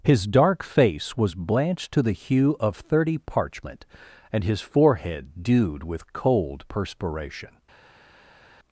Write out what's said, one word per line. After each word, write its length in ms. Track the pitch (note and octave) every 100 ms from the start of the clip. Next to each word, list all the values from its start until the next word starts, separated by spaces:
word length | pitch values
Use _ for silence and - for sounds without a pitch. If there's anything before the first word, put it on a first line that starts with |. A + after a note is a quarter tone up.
His 220 | - B2+
dark 380 | G2+ B2 E3+ F#3
face 520 | - - A#2 D2+ -
was 200 | - G#2
blanched 560 | F2 F2 A2+ D#3+ F3+ -
to 80 | D3+
the 100 | A#2
hue 440 | F#2+ - C3 C#3 D3+
of 160 | A2
thirty 420 | - - D#3 D#3+ D#3+
parchment 680 | - - F2 - - - - - - - _
and 120 | A2
his 180 | F#2 G#2
forehead 800 | - C#3+ D3+ G2+ F2 D#2 C2+ E2+
dewed 400 | F2 B2 G2 D2
with 300 | E2 E2 -
cold 520 | - C3+ A#2+ D2 C#2 -
perspiration. 960 | - F#2 - F2 D#2 D2 - - _ _ - - _ - - - - - - _